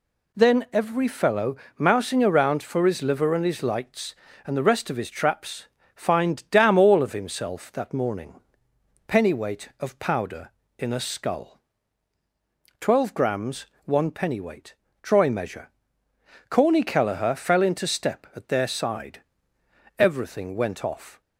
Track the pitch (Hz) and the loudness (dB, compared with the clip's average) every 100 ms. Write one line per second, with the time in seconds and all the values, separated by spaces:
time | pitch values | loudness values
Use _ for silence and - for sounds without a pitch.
0 | _ _ _ - 233 247 220 214 220 233 | _ _ _ 4 4 4 2 -2 -2 -2
1 | 262 - 147 107 113 135 - _ 156 240 | -4 0 0 0 -4 -6 -18 _ 2 2
2 | 233 254 233 160 139 147 - 175 180 180 | 2 2 4 4 2 -2 -4 0 0 0
3 | 135 139 156 165 170 160 127 107 127 - | -2 0 0 0 -2 -2 -4 -4 -6 -14
4 | - - - - - 139 151 226 - 123 | -14 -16 -20 -16 -6 0 0 0 -4 -8
5 | 110 - 151 - - - - _ _ _ | -8 -2 -2 -2 -12 -16 -18 _ _ _
6 | - 170 170 151 _ 208 226 190 196 190 | 0 2 2 -4 _ 4 6 6 6 6
7 | 127 104 95 - 92 90 - - - 135 | 2 -4 -8 -8 -8 -10 -10 -10 -6 -4
8 | 123 98 78 - _ _ _ _ _ _ | -4 -6 -12 -20 _ _ _ _ _ _
9 | - 220 214 131 107 101 - _ 135 - | -2 2 2 0 -4 -8 -14 _ -12 -6
10 | - 143 98 82 90 _ _ _ 120 123 | -4 -2 -4 -10 -16 _ _ _ -6 -4
11 | - - 127 80 - _ _ _ _ _ | -6 -6 -6 -6 -10 _ _ _ _ _
12 | _ _ _ _ _ _ _ _ - 254 | _ _ _ _ _ _ _ _ 2 2
13 | 254 - 117 101 113 139 - _ - 143 | 2 -2 -2 -2 -8 -10 -16 _ -2 0
14 | 160 - 180 113 87 76 - _ _ _ | 0 -4 -4 -4 -8 -16 -20 _ _ _
15 | - 208 156 107 90 - - _ _ _ | 2 4 4 0 -6 -12 -20 _ _ _
16 | _ _ _ - _ - 302 330 - 160 | _ _ _ -20 _ 4 4 4 2 0
17 | 107 95 107 139 - 180 190 175 180 - | 0 0 -2 -2 2 2 2 0 -4 -4
18 | 147 - - - - 131 127 - 123 107 | -4 -6 -18 -20 -4 -2 -2 -4 -6 -6
19 | 69 - _ _ _ _ _ _ _ - | -12 -20 _ _ _ _ _ _ _ 2
20 | 190 139 104 - 92 98 117 95 101 76 | 2 2 -8 -8 -8 -4 -4 -2 -8 -8
21 | - - _ | -16 -20 _